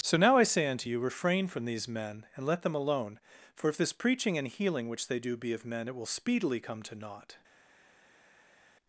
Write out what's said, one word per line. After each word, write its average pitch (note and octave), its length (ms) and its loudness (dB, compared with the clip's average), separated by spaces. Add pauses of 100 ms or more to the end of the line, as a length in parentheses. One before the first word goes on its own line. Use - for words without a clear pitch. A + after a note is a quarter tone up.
So - 140 4
now A3 180 8
I B3 80 8
say E3+ 240 2
unto B2 220 -2
you, A#2+ 120 0
refrain F3+ 480 0
from C3+ 180 -6
these A2+ 220 -2
men G#2+ 380 -6 (100)
and C3+ 100 -8
let E3+ 160 2
them E3+ 120 0
alone, C#3 460 -2 (340)
for - 160 0
if D3+ 80 -2
this E3 140 0
preaching A#3 460 0
and C#3 100 -2
healing D3+ 400 0
which A#2 200 -6
they B2 120 0
do B2 160 -2
be A#2 160 -4
of A2+ 140 -4
men A#2 220 -6
it C3 80 -8
will A#2+ 100 -6
speedily F3 560 0
come A2+ 240 -8
to - 100 -12
naught. G#2 440 -14 (1500)